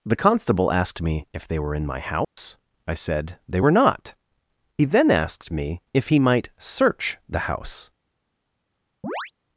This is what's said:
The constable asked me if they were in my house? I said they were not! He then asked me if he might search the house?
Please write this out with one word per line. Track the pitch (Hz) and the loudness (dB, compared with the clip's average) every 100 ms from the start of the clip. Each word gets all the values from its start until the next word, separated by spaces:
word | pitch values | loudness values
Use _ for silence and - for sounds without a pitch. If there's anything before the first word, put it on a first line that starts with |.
The | 107 | -2
constable | 110 196 233 - 92 92 | 2 2 2 0 2 2
asked | 90 87 - | 2 -2 -2
me | 82 78 - | -2 -2 -6
if | 90 - | -14 -6
they | 80 | -4
were | 73 | -4
in | 76 | -4
my | 76 67 | -4 -6
house? | - 78 - - - - _ _ - | -6 -4 -6 -8 -16 -18 _ _ -8
I | |
said | 82 - 76 78 - - | -6 -2 -4 -4 -14 -4
they | 90 | 2
were | 139 | 4
not! | 190 262 - - - _ _ _ _ _ - | 6 4 0 -14 -20 _ _ _ _ _ -2
He | |
then | 139 208 311 | 2 4 4
asked | 87 80 - - | 4 2 -6 -6
me | 80 71 87 _ | -6 -4 -8 _
if | 135 - | -2 2
he | 151 | 4
might | 131 123 - _ | 4 2 -2 _
search | - - 269 - - - - | -8 0 0 0 -8 -8 -8
the | - - | -6 -4
house? | - - - - _ _ _ _ _ _ _ _ _ _ _ 262 480 - _ _ | -6 -8 -14 -16 _ _ _ _ _ _ _ _ _ _ _ -12 -10 -12 _ _